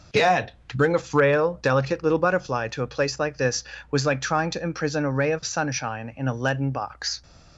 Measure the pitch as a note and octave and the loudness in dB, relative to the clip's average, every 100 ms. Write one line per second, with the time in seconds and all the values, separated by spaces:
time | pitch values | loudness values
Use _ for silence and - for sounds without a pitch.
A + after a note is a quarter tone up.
0 | - - F3 E3+ A2 - - B2+ D3+ E3+ | 0 2 4 4 0 -14 -10 2 2 2
1 | - D3 C#3 D3 D#3+ F3 C3+ C3 C3+ E3+ | 2 4 6 6 2 0 2 2 2 0
2 | D#3 D#3+ F3 F3+ - B2 A2+ - B2 - | 2 2 2 0 -2 -4 -4 -4 -6 -2
3 | C#3+ - D3+ D3 B2+ - - - - C#3+ | -2 0 -4 0 -2 -2 -8 -16 -4 0
4 | C#3+ C3+ - D#3 E3 - E3+ D#3 D#3 D3+ | 0 0 0 0 0 -2 -6 -4 -2 0
5 | D3 C3 C#3+ D#3+ - E3 D3+ B2 A#2+ A2 | 0 0 0 0 -4 -4 -2 -4 -6 -8
6 | A#2 A#2 C3 A#2 C3 C3+ C#3 C3 G2+ - | -10 -4 -4 -2 -2 0 -2 -2 -8 -8
7 | - - - - - | -8 -8 -14 -20 -20